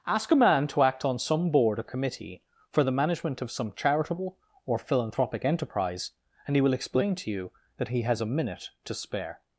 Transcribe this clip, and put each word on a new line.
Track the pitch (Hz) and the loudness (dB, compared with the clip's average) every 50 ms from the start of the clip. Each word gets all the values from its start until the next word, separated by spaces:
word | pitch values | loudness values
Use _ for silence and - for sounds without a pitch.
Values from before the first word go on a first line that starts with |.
| _ | _
Ask | - 190 214 - - | -2 -2 -2 2 4
a | 330 | 4
man | 277 247 196 160 139 143 147 | 6 6 6 6 4 2 0
to | - 147 | 2 4
act | 139 131 - - - | 4 4 2 0 -2
on | 139 123 117 | -2 -2 -2
some | - - 156 160 175 170 | 0 0 0 0 2 4
board | 147 143 120 110 107 117 | 4 4 4 4 2 0
or | 113 | -6
committee | - - 131 135 131 - - 98 90 90 - _ _ _ _ _ _ | -6 -6 -4 -4 -4 -6 -8 -12 -14 -14 -16 _ _ _ _ _ _
for | - 151 139 | 0 2 2
the | 131 | 2
management | 127 131 143 170 170 - - 156 131 - | 2 0 0 0 -2 -2 -4 -6 -4 -4
of | 127 117 | -6 -8
some | - - 120 107 - | -6 -6 -6 -6 -8
charitable | - - 143 143 156 156 - 170 175 190 185 - _ _ _ _ _ _ | -2 0 2 2 2 0 -2 -4 -6 -6 -8 -10 _ _ _ _ _ _
or | - 120 110 | -4 -4 -4
philanthropic | - - 139 127 117 110 - - 127 - - 107 - | -2 0 0 0 0 -2 0 -2 -2 0 -2 -4 -2
enterprise, | 135 165 165 147 - - 104 95 90 90 90 - - _ _ _ _ _ _ _ | -2 -2 -2 -4 -4 -2 -2 -2 -2 -2 -6 -10 -12 _ _ _ _ _ _ _
and | - 143 | 0 2
he | 139 | 4
will | 135 135 127 | 4 4 2
explain | 127 - - - 127 196 202 185 | 0 -4 -2 0 0 0 0 -2
to | 185 - - | -4 -4 -4
you | 101 95 92 92 _ _ _ _ _ - | -4 -4 -4 -8 _ _ _ _ _ -6
that | 127 110 | -4 -2
he | 123 123 | -2 -2
has | 110 123 117 104 | 0 0 0 0
a | 113 | 0
minute | 107 127 156 147 104 90 - - - _ _ _ | -2 -2 -2 -2 -4 -6 -8 -12 -20 _ _ _
to | - 107 | -8 -8
spare. | - - _ - 101 87 80 82 - _ _ _ | -8 -8 _ -6 -6 -6 -8 -10 -14 _ _ _